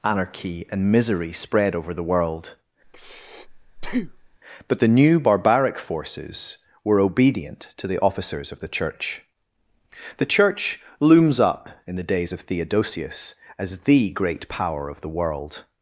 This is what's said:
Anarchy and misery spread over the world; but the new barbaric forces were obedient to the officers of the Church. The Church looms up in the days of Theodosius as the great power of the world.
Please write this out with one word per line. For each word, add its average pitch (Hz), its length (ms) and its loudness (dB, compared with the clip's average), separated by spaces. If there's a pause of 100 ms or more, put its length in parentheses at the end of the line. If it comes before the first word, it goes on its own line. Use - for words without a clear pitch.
Anarchy 92 680 -4
and 98 200 0
misery 104 400 2
spread 101 440 0
over 85 180 -8
the 82 160 -8
world; 85 460 -2 (2250)
but 117 100 -2
the 117 80 4
new 147 320 6
barbaric 113 580 2
forces - 800 -6 (300)
were 104 160 6
obedient 98 720 0
to - 100 -10
the 92 140 -2
officers 92 500 -2
of - 120 -12
the - 80 -10
Church. - 560 -6 (920)
The 139 80 -2
Church - 540 0 (200)
looms 156 400 6
up 95 280 0 (200)
in 90 80 -10
the 90 80 -6
days 87 280 -2
of 92 100 -8
Theodosius 87 920 -2 (240)
as 95 220 -6
the 131 320 4
great 90 360 -4
power 76 400 -6
of 71 140 -12
the 80 80 -10
world. 78 540 -6 (180)